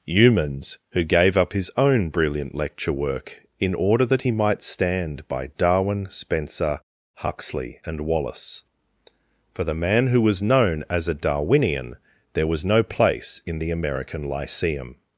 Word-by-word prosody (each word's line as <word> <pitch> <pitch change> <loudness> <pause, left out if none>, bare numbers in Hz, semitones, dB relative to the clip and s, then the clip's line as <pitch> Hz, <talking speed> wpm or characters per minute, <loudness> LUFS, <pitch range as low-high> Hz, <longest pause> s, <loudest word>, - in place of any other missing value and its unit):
Youmans, 85 - +4
who 90 - +1
gave 90 +4 +5
up 90 +1 +3
his 95 -3 -2
own 130 -9 +4
brilliant 75 -4 -1
lecture - - -3
work 70 0 -5 0.2
in 95 -2 0
order 110 +8 +3
that 130 +1 +1
he 130 - +1
might 105 -2 +1
stand 90 -6 -2
by 65 0 -5
Darwin, 95 +3 +2
Spencer, 80 -5 -2 0.4
Huxley - - -6
and 80 -2 -6
Wallace. 80 0 -3 0.9
For - - -3
the - - -2
man 105 +10 +3
who 125 -1 +4
was 105 -3 +3
known 105 - +3
as 85 -1 -1
"a - - +2
Darwinian" 75 - +1 0.4
there 80 - +1
was 80 -2 -1
no 105 +4 +5
place - - +1
in 80 -2 -6
the 80 +1 -3
American 75 -2 -4
Lyceum. 70 -2 -2
85 Hz, 150 wpm, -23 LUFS, 75-105 Hz, 0.9 s, gave